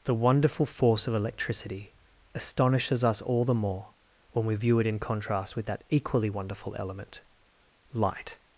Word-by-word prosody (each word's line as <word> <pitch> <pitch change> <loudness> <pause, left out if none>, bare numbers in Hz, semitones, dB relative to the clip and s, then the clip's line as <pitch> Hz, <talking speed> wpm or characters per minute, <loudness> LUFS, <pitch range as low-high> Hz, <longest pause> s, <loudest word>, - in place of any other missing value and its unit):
The 130 - +1
wonderful 135 +6 +4
force 115 -3 +2
of 115 - 0
electricity 105 -2 -4 0.4
astonishes 130 -1 +2
us 110 -4 +3
all 120 +2 +1
the 130 - +3
more 100 -4 -3 0.4
when 115 -2 0
we 110 -1 0
view 115 +2 +3
it 115 - +2
in 110 -1 -1
contrast 105 -4 -3
with 115 -3 -4
that - - -6
equally 125 -7 +1
wonderful 100 0 -8
element, 95 +1 -9 0.7
light. - - -2
110 Hz, 155 wpm, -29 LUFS, 100-125 Hz, 0.7 s, wonderful